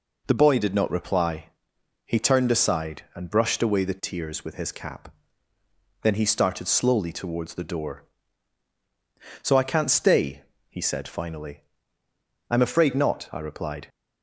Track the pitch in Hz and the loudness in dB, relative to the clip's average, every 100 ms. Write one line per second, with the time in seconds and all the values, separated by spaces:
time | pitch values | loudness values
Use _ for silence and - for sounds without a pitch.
0 | _ _ - 117 147 127 101 101 92 87 | _ _ -2 4 6 6 2 2 0 -2
1 | - 95 85 80 - _ _ _ _ _ | 0 0 0 -4 -12 _ _ _ _ _
2 | _ 117 - 131 123 117 - 82 80 78 | _ -2 2 2 4 0 0 -2 -4 -10
3 | - - 87 107 113 - 113 101 95 90 | -14 -12 -2 0 0 0 2 2 0 -4
4 | - 90 80 80 80 - 82 - - - | -6 -6 -6 -8 -10 -8 -8 -8 -12 -12
5 | - _ _ _ _ _ _ _ _ _ | -16 _ _ _ _ _ _ _ _ _
6 | 113 101 107 - 98 - 92 - 123 120 | 0 2 0 2 0 0 -2 0 2 2
7 | 85 - 90 85 82 - 80 85 76 69 | -2 -6 -6 -6 -6 -8 -6 -6 -6 -8
8 | _ _ _ _ _ _ _ _ _ _ | _ _ _ _ _ _ _ _ _ _
9 | _ _ - - - 135 131 160 151 - | _ _ -20 -10 2 2 4 -2 0 2
10 | 196 156 73 65 _ _ _ 92 - 67 | 4 4 2 -8 _ _ _ -6 -4 -6
11 | 71 - 85 78 76 73 _ _ _ _ | -6 -8 -6 -6 -10 -12 _ _ _ _
12 | _ _ _ _ _ 120 123 - 156 135 | _ _ _ _ _ 2 4 4 2 4
13 | 135 - - 76 78 - 80 76 - _ | 0 0 -8 -8 -8 -6 -6 -6 -12 _
14 | _ _ | _ _